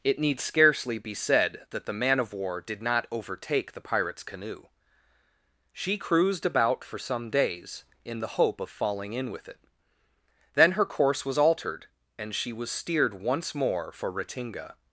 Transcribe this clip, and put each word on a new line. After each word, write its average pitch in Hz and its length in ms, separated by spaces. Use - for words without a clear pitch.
It 135 160
need 147 200
scarcely 147 580
be 107 160
said 98 560
that 107 160
the 110 80
man 127 260
of 113 140
war 95 260
did 101 220
not 117 300
overtake 110 640
the - 80
pirate's 92 420
canoe! 98 420
She 202 260
cruised 180 440
about 127 400
for - 140
some 120 320
days 101 540
in 117 160
the - 160
hope 135 240
of 95 100
falling 101 440
in 127 160
with 92 180
it. - 120
Then 165 160
her 202 140
course 139 380
was 135 140
altered, 147 480
and 110 160
she - 180
was 117 200
steered 131 500
once 131 340
more 92 380
for 101 200
Ratinga. 95 640